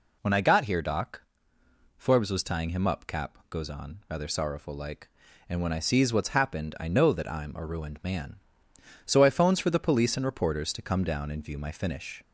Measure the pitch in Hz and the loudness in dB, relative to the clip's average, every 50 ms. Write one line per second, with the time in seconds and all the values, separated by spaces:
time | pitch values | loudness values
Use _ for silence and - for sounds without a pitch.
0 | _ _ _ _ - 104 98 101 95 - - 208 143 101 95 85 71 - 76 82 | _ _ _ _ 0 2 2 4 6 6 6 6 4 2 -2 0 0 0 -2 -2
1 | 107 _ - - _ _ _ _ _ _ _ _ _ _ _ _ _ _ _ _ | -4 _ -12 -20 _ _ _ _ _ _ _ _ _ _ _ _ _ _ _ _
2 | - - 131 123 107 95 98 92 - - 92 82 82 82 87 92 95 95 78 - | 2 4 4 4 4 2 -2 -4 -2 -2 -2 -2 -2 -2 -2 0 0 0 0 -2
3 | - - - 78 71 - _ - _ _ - 82 78 76 73 73 71 71 92 101 | -6 -8 -6 -6 -6 -6 _ -18 _ _ -6 -6 -6 -6 -8 -10 -10 -10 -12 -14
4 | _ _ 82 76 73 73 - - 78 76 71 73 - 76 73 71 71 76 76 _ | _ _ -6 -6 -6 -4 -4 -4 -4 -4 -4 -8 -8 -10 -8 -8 -8 -8 -10 _
5 | - _ _ _ _ - - _ _ - 87 87 87 85 80 82 80 - 123 127 | -16 _ _ _ _ -20 -20 _ _ -6 -4 -2 0 -2 -2 -2 -2 0 2 2
6 | 135 120 117 104 - - - 143 135 - - 78 78 78 - - 80 82 87 123 | 2 4 2 0 0 2 2 0 0 2 -2 -6 -6 -8 -8 -6 -4 0 4 4
7 | 160 156 104 80 78 - 76 78 73 73 - - 82 78 82 80 78 76 76 - | 4 4 4 0 -4 -6 -6 -6 -6 -8 -8 -8 -8 -6 -6 -6 -6 -8 -10 -6
8 | - 90 92 87 73 69 - - _ _ _ _ _ _ _ - _ - - - | -4 -4 -4 -4 -6 -8 -12 -18 _ _ _ _ _ _ _ -20 _ -20 -20 -18
9 | _ - - 139 139 135 - - 170 180 190 - - 175 156 - - - 143 117 | _ 2 6 6 6 6 6 4 4 4 4 2 0 0 0 0 2 2 4 4
10 | 117 117 - 135 131 131 - - 90 82 76 76 76 - - - - - 95 95 | 4 2 0 -2 -4 -4 -2 0 0 0 0 0 -4 -6 -8 -10 -4 -2 0 0
11 | 90 82 78 71 73 73 76 76 73 - 73 71 73 76 - - - 90 69 67 | 2 0 -2 -2 -4 -4 -6 -6 -6 -8 -8 -6 -6 -8 -6 -4 -4 -4 -4 -6
12 | - - - - _ _ | -10 -12 -14 -16 _ _